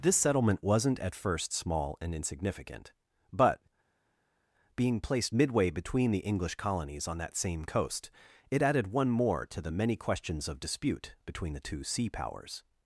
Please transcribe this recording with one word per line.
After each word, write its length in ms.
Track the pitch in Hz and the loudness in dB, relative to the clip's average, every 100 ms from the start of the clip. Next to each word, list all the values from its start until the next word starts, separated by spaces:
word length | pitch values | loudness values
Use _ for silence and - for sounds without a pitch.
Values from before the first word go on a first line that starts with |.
This 160 | 151 190 | 4 4
settlement 460 | 151 139 113 95 | 4 6 4 4
wasn't 360 | 98 110 135 127 | 4 4 4 0
at 140 | 92 | -2
first 400 | - 101 82 - | -2 -2 -2 -2
small 420 | - 87 80 71 - | -4 -2 -2 -2 -4
and 140 | 85 | -6
insignificant, 760 | 80 78 71 95 - - 57 - _ _ _ _ | -4 -6 -2 -4 -4 -12 -14 -16 _ _ _ _
but, 300 | 95 123 65 _ _ _ _ _ _ _ _ _ _ _ - | 4 4 4 _ _ _ _ _ _ _ _ _ _ _ 0
being 240 | 123 113 | 2 2
placed 320 | - 131 - | 0 0 2
midway 400 | 113 143 117 90 | 4 4 6 4
between 420 | 80 - 131 123 | 2 -2 2 4
the 80 | 98 | 2
English 340 | 101 101 85 | 2 0 0
colonies 520 | - 104 95 73 73 85 | -2 -2 -2 -4 -6 -6
on 120 | 82 | -6
that 180 | 82 - | -6 -4
same 300 | 98 82 78 | -2 -4 -2
coast, 440 | 117 78 - - - - - _ | -2 -2 -4 -10 -20 -20 -20 _
it 120 | 139 | 0
added 260 | 143 147 95 | 2 2 0
one 220 | 120 131 | 0 2
more 360 | 117 120 78 - | 2 2 0 -4
to 120 | - | -6
the 100 | 80 | -4
many 280 | 82 113 113 | 0 0 0
questions 500 | - 95 - 78 73 | -2 -2 -2 -6 -6
of 120 | 71 | -8
dispute 540 | - - 143 85 - - - | -8 -4 -2 -4 -6 -14 -12
between 260 | - 82 | -8 -6
the 80 | 71 | -6
two 240 | - 76 | -8 -8
sea 240 | 67 - 113 | -6 -4 -4
powers. 560 | - 58 50 - - _ _ | -4 -8 -10 -14 -16 _ _